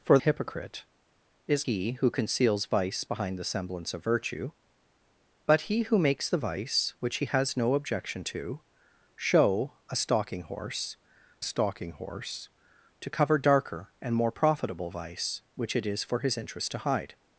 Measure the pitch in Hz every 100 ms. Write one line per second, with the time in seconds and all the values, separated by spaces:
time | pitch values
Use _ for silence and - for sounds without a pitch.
0 | - 139 156 143 - - 90 - - _
1 | _ _ _ _ - 143 - 101 101 127
2 | 127 - 110 - 120 104 - 107 92 -
3 | - 107 95 92 85 104 92 90 85 -
4 | 113 117 - - 127 _ _ _ _ _
5 | _ _ _ _ - 156 - 214 220 214
6 | 151 139 - 151 110 85 123 - - _
7 | 123 - 139 135 135 - 117 139 143 104
8 | - 95 - 87 78 147 _ _ _ _
9 | _ - - 170 117 98 143 _ - 123
10 | - 117 104 90 82 92 92 - - -
11 | _ _ _ _ - - 104 - 85 78
12 | 90 92 - - - _ _ _ _ _
13 | - - 147 151 139 139 - 82 98 _
14 | 123 117 117 - 156 151 107 87 87 87
15 | 82 85 - - _ - 117 123 104 101
16 | - 120 127 120 113 - - 113 143 123
17 | 71 - _